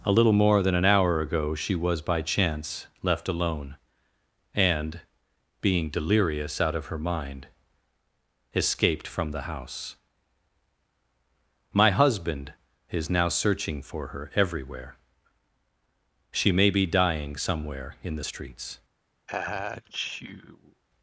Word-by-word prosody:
A 100 - +2
little 115 +1 +6
more 105 -1 +5
than 95 0 +2
an 90 +1 +3
hour 95 -5 +5
ago 80 -1 -1
she 80 +5 -2
was 85 -1 -1
by 85 0 -1
chance 80 -3 -1 0.2
left - - 0
alone 80 -6 -3 0.8
and, 85 -4 +2 0.6
being 85 -5 +1
delirious 75 -4 +1
out 80 0 +1
of 80 -1 -5
her - - -5
mind 75 -5 -5 1.1
escaped - - +2
from 80 -3 -4
the 75 -2 -6
house. - - -8 1.8
My 105 +1 +7
husband 85 - +2 0.4
is 80 -2 -3
now 85 -1 +3
searching 100 -6 0
for - - -8
her 70 +1 -10
everywhere; 70 -10 -2 1.3
she - - +3
may 100 +3 +6
be 100 -1 +2
dying 80 -5 +1
somewhere 75 -5 -4
in 80 - -5
the 75 -3 -5
streets. - - -8
85 Hz, 115 wpm, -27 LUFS, 75-95 Hz, 1.8 s, My